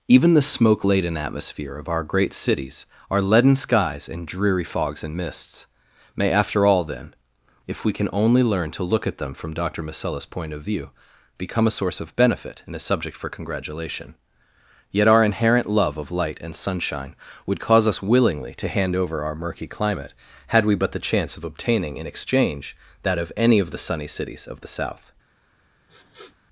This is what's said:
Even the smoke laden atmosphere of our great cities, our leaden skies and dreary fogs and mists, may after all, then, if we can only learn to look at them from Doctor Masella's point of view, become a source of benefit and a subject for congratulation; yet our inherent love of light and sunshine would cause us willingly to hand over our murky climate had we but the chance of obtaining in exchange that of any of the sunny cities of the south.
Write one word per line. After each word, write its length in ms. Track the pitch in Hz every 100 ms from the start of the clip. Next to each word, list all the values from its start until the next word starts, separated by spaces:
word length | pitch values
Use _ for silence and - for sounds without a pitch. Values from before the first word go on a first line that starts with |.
| -
Even 260 | 123 165
the 80 | 160
smoke 440 | 135 - 113 107
laden 340 | 98 98 85 80
atmosphere 600 | 71 62 - - 71 71
of 120 | 80
our 140 | 82
great 300 | 76 95 98
cities, 540 | - - 107 67 - - - -
our 100 | 101
leaden 340 | 98 113 131
skies 540 | 135 - 110 92 73 -
and 180 | 85 85
dreary 380 | 92 101 92
fogs 380 | 85 87 76 76
and 140 | 78 82
mists, 500 | 85 - - - - _ _ _ _ -
may 140 | 98
after 340 | 92 104 107
all, 200 | 101 95
then, 280 | 78 62 76 _ _ _ _ _ -
if 180 | -
we 80 | 107
can 160 | 104 101
only 320 | 98 110 123
learn 280 | 123 95 80
to 120 | -
look 240 | 90 107 98
at 120 | -
them 160 | 71
from 180 | 85 80
Doctor 300 | 80 82 -
Masella's 420 | 78 - 92 73
point 280 | - 104 80
of 100 | 76
view, 280 | 82 98 67 _ _ _ _ _
become 300 | 95 - 110
a 100 | -
source 240 | 92 -
of 160 | 80 -
benefit 460 | 123 - 64 -
and 100 | -
a 100 | 80
subject 320 | - 92 78 -
for 120 | 78
congratulation; 840 | - 80 73 69 78 82 - - - _ _ _ _ _ _ _
yet 160 | 98 107
our 160 | 113
inherent 420 | 107 101 113 120 -
love 300 | 104 82 76
of 160 | 76
light 260 | 87 80 -
and 140 | 82
sunshine 640 | 80 - 90 - 73 69 - - -
would 140 | - 98
cause 260 | - 113
us 160 | 110 -
willingly 540 | 98 123 117 76 62
to 140 | 73 95
hand 260 | 101 92
over 300 | 90 90 78
our 100 | 76
murky 320 | 76 85 - 80
climate 460 | - 107 85 69 _ - - -
had 180 | 113
we 120 | 107 98
but 160 | 95
the 100 | 90
chance 340 | - 107 82 -
of 60 |
obtaining 540 | 80 - - 113 78 67
in 100 | 78
exchange 680 | - - 135 107 71 - - - _
that 160 | 98 87
of 140 | 85
any 240 | - 120 110
of 140 | 85
the 60 | 78
sunny 280 | - 80 73
cities 400 | - - - -
of 140 | 76
the 80 | -
south. 440 | - 71 - _ _ _ _ _ _ _ _ _ - _ - - _ _